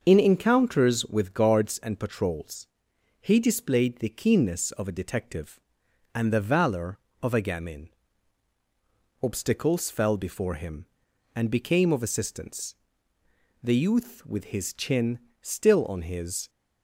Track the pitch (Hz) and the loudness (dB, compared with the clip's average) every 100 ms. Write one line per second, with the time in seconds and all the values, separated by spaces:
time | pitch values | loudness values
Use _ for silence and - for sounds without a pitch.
0 | - 196 196 185 220 247 247 - 123 117 | 8 8 8 4 4 2 2 2 2 2
1 | - 107 98 - 110 110 107 - 113 104 | -2 -2 -2 2 4 4 2 -6 -6 -6
2 | 104 - 95 78 - - - _ _ _ | -8 -2 -4 -4 -10 -16 -18 _ _ _
3 | _ _ - 226 233 - - 127 127 120 | _ _ 2 2 4 -2 0 2 2 -2
4 | 110 - 220 220 104 85 - - 98 87 | -6 -2 2 4 4 0 -6 -6 -6 -6
5 | 90 120 - 82 76 - _ _ _ _ | -4 -6 -4 -10 -10 -18 _ _ _ _
6 | _ 117 113 107 104 151 160 90 87 98 | _ -2 0 0 2 2 2 -2 -6 -10
7 | _ _ 123 117 98 85 85 76 87 _ | _ _ -2 -2 -2 -6 -8 -12 -18 _
8 | _ _ _ _ _ _ _ _ _ _ | _ _ _ _ _ _ _ _ _ _
9 | _ _ 123 - - 113 147 175 - - | _ _ -4 -2 -2 0 0 -2 -4 -2
10 | 107 104 92 - 90 82 85 76 - _ | 0 0 -4 -6 -6 -6 -8 -10 -16 _
11 | _ _ _ - 113 120 - 175 180 143 | _ _ _ -4 -2 -2 0 2 2 0
12 | 113 - 110 - - - - _ _ _ | -2 -4 -6 -8 -12 -12 -14 _ _ _
13 | _ _ _ _ _ _ 120 120 180 233 | _ _ _ _ _ _ 0 2 2 0
14 | - - - 104 - 104 90 - - 127 | -2 -20 -8 -8 -4 -6 -6 -8 -2 0
15 | 117 120 _ _ - - 214 196 - 95 | 0 -4 _ _ -12 2 4 4 0 -6
16 | 82 87 85 - - _ _ _ | -6 -8 -6 -10 -12 _ _ _